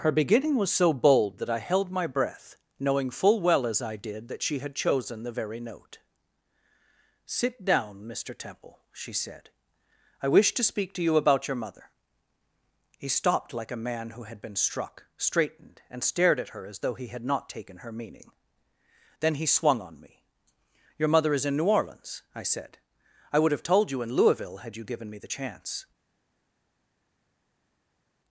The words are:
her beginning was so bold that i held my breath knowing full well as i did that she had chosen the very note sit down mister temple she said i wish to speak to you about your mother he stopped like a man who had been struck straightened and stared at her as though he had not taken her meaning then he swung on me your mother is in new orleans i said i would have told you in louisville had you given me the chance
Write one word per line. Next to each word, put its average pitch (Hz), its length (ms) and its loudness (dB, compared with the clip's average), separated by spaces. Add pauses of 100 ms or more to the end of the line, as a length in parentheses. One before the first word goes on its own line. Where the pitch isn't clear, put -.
her 156 100 4
beginning 202 440 2
was 208 160 0
so 170 220 4
bold 117 440 4
that 113 120 -4
i 113 100 0
held 180 320 0
my 180 160 -2
breath 127 480 -4 (240)
knowing 139 320 0
full 208 280 4
well 165 280 2
as 113 160 -2
i 110 140 -6
did 110 320 -8
that 123 120 -6
she 147 160 -2
had 139 160 -8
chosen 127 480 0
the 120 100 -6
very 113 280 -4
note 113 400 -12 (1300)
sit - 360 -2
down 110 440 0
mister 117 260 -8
temple - 460 -14 (120)
she - 220 -12
said - 380 -6 (680)
i 139 80 -2
wish 175 280 6
to 240 80 2
speak - 320 0
to 180 80 -4
you 160 140 4
about 139 300 4
your 143 60 -4
mother 113 380 -8 (1040)
he 139 100 -10
stopped - 460 2
like 117 160 -6
a 117 160 -6
man 117 240 -4
who 113 140 -12
had 110 180 -12
been 104 140 -12
struck - 500 -4 (120)
straightened - 680 -2
and 123 160 -6
stared 175 360 4
at 117 100 -8
her 98 160 -10
as 101 140 -12
though 127 160 -2
he 123 140 -10
had 120 140 -8
not 131 240 -2
taken 101 300 -12
her 117 140 -10
meaning 110 400 -12 (880)
then 160 160 2
he 151 100 -4
swung 143 360 4
on 80 200 -16
me - 220 -20 (720)
your 151 120 0
mother 156 220 4
is 139 140 0
in 139 100 0
new 156 120 2
orleans 147 560 -2 (100)
i 117 80 -10
said - 380 -4 (520)
i 147 60 2
would 156 140 4
have 143 180 -4
told 185 220 4
you 131 100 -4
in 117 120 -4
louisville 117 520 2
had 113 100 -10
you 113 80 -10
given 107 280 -8
me 107 80 -12
the 107 80 -16
chance - 600 -8 (2500)